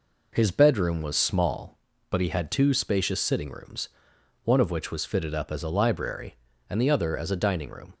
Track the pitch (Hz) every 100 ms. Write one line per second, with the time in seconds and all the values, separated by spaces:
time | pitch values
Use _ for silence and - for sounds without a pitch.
0 | _ _ _ - 107 - 147 113 87 82
1 | 78 73 - 92 85 - - _ _ _
2 | _ 92 90 90 82 - 139 131 - 101
3 | - 95 - 131 71 - - - - _
4 | _ _ _ _ - 135 92 85 - 82
5 | - 98 80 76 73 76 80 90 117 87
6 | 62 50 58 - _ _ _ 104 131 139
7 | 82 76 87 92 101 90 65 50 53 -